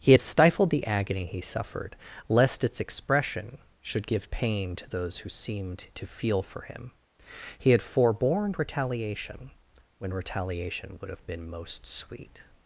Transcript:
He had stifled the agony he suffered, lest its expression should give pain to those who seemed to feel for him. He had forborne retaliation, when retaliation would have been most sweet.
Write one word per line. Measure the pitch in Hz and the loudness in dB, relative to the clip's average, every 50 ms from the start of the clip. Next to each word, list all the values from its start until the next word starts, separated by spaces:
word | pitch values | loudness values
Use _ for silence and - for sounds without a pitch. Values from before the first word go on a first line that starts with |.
He | - 139 | 10 8
had | 131 127 | 8 8
stifled | - - - - 156 170 - - 202 165 | 8 6 6 8 6 6 6 4 2 2
the | 156 - - | 2 0 0
agony | 110 104 101 101 - 95 95 90 | -2 -2 -2 -2 -2 -4 -4 -4
he | 85 - 92 | -6 -6 -4
suffered, | - - - 113 110 - - - - - - - - - - - - - | -4 -2 -4 -4 -6 -6 -8 -10 -10 -10 -12 -16 -18 -18 -18 -18 -2 4
lest | 110 113 131 131 - - - | 6 6 6 6 4 0 -2
its | 117 - - | -2 0 -2
expression | - - - - - - 139 143 139 - - 98 101 107 131 - - - _ _ | 0 0 0 -2 2 2 0 0 0 -2 -6 -8 -8 -10 -16 -18 -20 -20 _ _
should | _ - - 117 104 - | _ -4 -4 -4 0 0
give | 110 101 - - | -2 -2 -2 -4
pain | - - 127 113 107 101 95 90 87 | -4 -2 0 0 0 0 -2 -4 -6
to | - - - | -8 -8 -6
those | - 90 90 87 - - | -4 -4 -2 -2 -4 -6
who | - - | -6 -4
seemed | - - - - 107 101 95 90 90 - - - _ | -2 0 0 0 -2 -4 -6 -6 -8 -8 -10 -12 _
to | - - | -12 -10
feel | - - - - 113 104 95 | -10 -8 -4 0 2 2 2
for | 95 - - - | 0 -2 -12 -12
him. | - - - - - 127 _ _ _ _ _ _ - - - - - - - _ | -12 -12 -12 -12 -14 -14 _ _ _ _ _ _ -20 -20 -18 -16 -16 -16 -16 _
He | - 135 | 6 6
had | 123 110 | 6 6
forborne | - - - 131 123 117 107 104 - 131 165 202 208 202 190 - | 4 0 2 4 4 4 4 4 2 2 2 2 0 -2 -2 -2
retaliation, | 151 - - 147 135 127 127 117 113 107 104 - - - - - 127 131 - _ _ _ _ - _ _ _ _ | -4 -4 -2 -4 -2 -2 -2 -4 -4 -4 -4 -6 -8 -12 -12 -14 -14 -16 -18 _ _ _ _ -20 _ _ _ _
when | 101 95 92 | -6 -4 -4
retaliation | 95 90 - - 104 92 92 90 85 87 90 - - - - 95 90 | -4 -4 -4 -4 -4 -2 -2 -4 -4 -4 -6 -6 -8 -10 -10 -12 -12
would | 95 92 | -10 -10
have | 87 - - | -10 -10 -8
been | - 87 82 82 82 | -8 -8 -8 -8 -10
most | 82 82 82 - - - - | -10 -10 -8 -6 -8 -6 -2
sweet. | - - - - - - - - - - - - - - _ _ | -2 -2 -2 -2 -4 -12 -14 -14 -18 -20 -20 -20 -20 -20 _ _